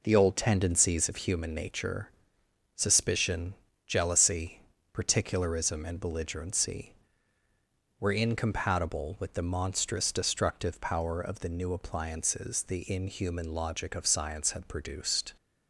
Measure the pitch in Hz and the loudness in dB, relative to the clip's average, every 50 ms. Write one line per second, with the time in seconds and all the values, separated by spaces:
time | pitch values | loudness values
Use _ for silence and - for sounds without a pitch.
0 | - 107 107 104 98 95 95 - - 120 104 95 95 90 85 - - 95 85 82 | 4 8 8 8 8 8 6 4 2 4 4 4 4 4 4 4 4 4 4 0
1 | - - - - - - 92 82 82 80 80 78 82 - - - - 95 92 98 | 0 -2 -4 -4 -2 -2 0 0 -2 -4 -6 -6 -8 -6 -6 -6 -4 -4 -4 -6
2 | 104 - _ _ _ _ _ _ _ _ _ _ _ _ _ - - 104 - - | -8 -10 _ _ _ _ _ _ _ _ _ _ _ _ _ -4 2 4 4 4
3 | - - 90 - - - 90 87 85 90 98 - _ _ _ _ _ - - 98 | 4 2 2 2 2 0 0 -2 -2 -6 -8 -12 _ _ _ _ _ 0 0 2
4 | 87 87 87 - - - 92 82 82 85 - - - _ _ _ _ _ _ - | 2 4 6 6 6 6 4 0 -4 -8 -10 -18 -20 _ _ _ _ _ _ -4
5 | - - - 110 98 - - 92 90 85 82 82 80 - 82 78 78 87 85 92 | 0 2 2 2 2 2 0 0 0 0 0 0 0 -2 -2 -2 -6 -6 -6 -4
6 | - 87 80 80 80 - - 78 80 92 95 - - - 92 - - - - _ | -4 -4 -2 -4 -4 -4 -6 -8 -8 -2 0 0 0 0 -2 -10 -12 -14 -20 _
7 | _ _ _ _ _ _ _ _ _ _ _ _ _ _ _ _ _ _ _ _ | _ _ _ _ _ _ _ _ _ _ _ _ _ _ _ _ _ _ _ _
8 | 98 101 101 107 113 117 117 - - 110 98 - - 104 92 90 85 82 - 76 | 0 2 4 4 2 2 2 2 0 0 0 0 2 2 2 2 2 -2 -2 -4
9 | 73 76 - - 90 - - - 85 87 90 90 92 95 92 - - - - 95 | -6 -6 -6 -6 -8 -6 -4 -4 -2 0 0 0 -2 0 0 -2 -2 -2 -2 -2
10 | - - - 92 90 - - - - 82 - - - 87 - - - - 90 82 | -2 -2 -2 0 -2 -2 0 2 0 0 0 0 -4 -4 -4 -4 -6 -2 0 0
11 | 85 82 82 87 87 92 101 - - 87 85 85 90 90 90 87 - - - 82 | 0 0 -2 -2 -4 -4 -6 -6 -6 -4 -4 -2 -2 -2 -2 -4 -4 -6 -4 -4
12 | 80 80 80 80 - - - - - - - - - - 92 90 92 - 98 92 | -4 -4 -6 -2 -2 -2 -2 -2 -6 -4 -4 -6 -4 -2 -6 -6 -2 -4 -4 -2
13 | 92 95 - - 98 87 85 87 85 80 80 82 82 80 80 - - 82 - 92 | -2 -4 -4 -2 -2 -2 -2 -4 -4 -4 -4 -2 -2 -2 -4 -6 -6 -6 -8 -4
14 | - - - - 76 78 78 78 - - - - - - - 78 76 78 - 92 | 0 2 2 2 0 -4 -6 -4 -4 -4 -4 -4 -10 -8 -8 -8 -8 -8 -10 -6
15 | - - - - - - - _ _ _ _ _ _ | -4 -2 -2 -2 -4 -6 -16 _ _ _ _ _ _